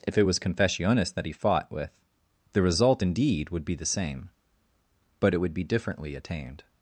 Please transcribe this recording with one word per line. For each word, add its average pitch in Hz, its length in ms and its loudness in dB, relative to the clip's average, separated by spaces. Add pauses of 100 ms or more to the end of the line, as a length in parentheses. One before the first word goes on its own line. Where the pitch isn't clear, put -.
If 95 100 0
it 107 60 6
was 92 180 4
Confessionis 95 720 0
that 85 120 -4
he 80 60 -6
fought 87 400 0
with 73 200 -6 (640)
the 101 100 4
result 104 400 4
indeed 90 480 0
would 80 160 -4
be 87 100 -2
the 76 100 -12
same, 78 440 -4 (920)
but 98 140 4
it 90 40 2
would 85 160 0
be 87 120 -4
differently 76 500 -4
attained. 69 480 -10 (180)